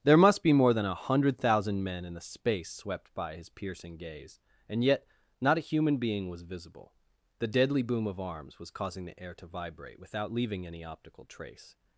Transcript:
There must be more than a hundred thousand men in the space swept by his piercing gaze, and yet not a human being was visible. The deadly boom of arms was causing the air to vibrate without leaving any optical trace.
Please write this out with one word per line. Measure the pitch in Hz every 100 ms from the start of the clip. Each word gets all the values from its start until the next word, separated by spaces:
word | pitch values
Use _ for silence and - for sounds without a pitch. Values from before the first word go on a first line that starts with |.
There | 143 156
must | 190 196
be | 160
more | 143 127
than | 113
a | 101
hundred | 87 - 139 139 127
thousand | 120 107 104 98
men | 95 90
in | 90
the | 85
space | - - 120 101 80
swept | - 104 90 _
by | - 82
his | 82 82
piercing | - 98 90 85 82
gaze, | 82 76 69 - _ _ -
and | 110
yet | 127 139 _ _ _ _
not | 131 160
a | -
human | 156 156 139
being | 117 101 92
was | 87
visible. | 85 90 82 - 50 _ _ _ _ _
The | 113
deadly | 123 135 143
boom | 117 120 107
of | 95
arms | 92 80 76 -
was | 85
causing | - 98 95
the | 87 -
air | 90
to | 87
vibrate | 85 87 87 80 67 -
without | - 107 104
leaving | 117 120 98
any | 87 82
optical | 82 80 - -
trace. | - - 73 - - _ _